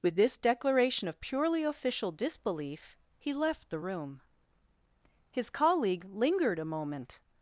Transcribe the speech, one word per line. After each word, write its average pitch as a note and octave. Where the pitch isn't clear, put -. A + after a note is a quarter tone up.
With E3+
this G#3+
declaration B3+
of D#3+
purely D#4
official B3+
disbelief, D#3
he C#4+
left D4+
the D#3+
room. D#3
His A#3+
colleague B3
lingered A3+
a D#3+
moment. D3